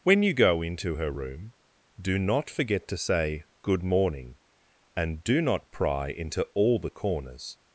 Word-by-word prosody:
When 195 +2 +7
you 200 -3 +4
go 85 - +5
into 85 0 -4
her 75 -2 -3
room, 70 - -9 0.4
do 95 0 0
not 105 +10 +1
forget 105 - -1
to - - -4
say 75 -1 0 0.2
'Good 95 -3 +1
morning'; 90 -10 0 0.6
and 80 -1 -3
do 125 - +4
not 150 -6 0
pry 70 0 -1
into 80 -1 -4
all 110 +3 +4
the - - -5
corners." 65 -3 -5
85 Hz, 165 wpm, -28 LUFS, 75-105 Hz, 0.6 s, When